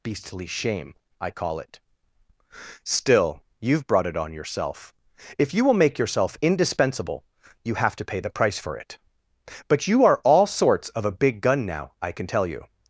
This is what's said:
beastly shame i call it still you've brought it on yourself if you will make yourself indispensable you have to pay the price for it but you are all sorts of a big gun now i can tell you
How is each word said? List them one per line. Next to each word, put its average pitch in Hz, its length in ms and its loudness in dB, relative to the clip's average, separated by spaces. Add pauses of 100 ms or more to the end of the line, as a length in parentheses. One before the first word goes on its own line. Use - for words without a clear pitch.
beastly 98 440 -10
shame 85 480 -4 (240)
i 92 100 -6
call 82 300 -6
it - 200 -16 (1040)
still 95 600 2 (160)
you've 135 260 0
brought 95 220 2
it 82 100 -4
on 78 160 -6
yourself 76 640 -8 (420)
if 139 160 0
you 220 120 0
will 277 80 4
make 165 260 4
yourself 104 440 -2
indispensable 139 840 0 (400)
you 113 80 -4
have 104 220 0
to 101 100 -8
pay 95 160 -6
the - 100 -6
price - 280 0
for 76 180 -8
it - 220 -16 (720)
but 147 180 2
you 247 160 4
are 170 180 6
all 165 240 6
sorts 131 440 0
of 107 160 -6
a 98 100 -2
big 127 240 0
gun 127 240 2
now 78 380 -8
i 87 100 -6
can 92 160 -8
tell 101 180 -2
you 73 200 -10 (240)